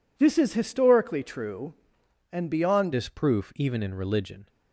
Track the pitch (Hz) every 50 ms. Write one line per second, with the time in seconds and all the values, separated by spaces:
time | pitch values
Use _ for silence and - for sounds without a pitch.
0 | _ _ _ _ 269 311 - 339 294 220 - 220 220 - - 262 262 247 247 233
1 | - - 175 143 131 - - 135 113 104 98 92 131 160 151 _ _ _ _ _
2 | _ _ _ _ _ _ - 175 175 156 156 156 165 180 202 202 196 180 139 123
3 | 110 - _ - - 147 120 101 95 - - - 143 135 123 113 104 95 95 92
4 | 92 95 104 104 98 - 95 98 98 _ _ _ _ _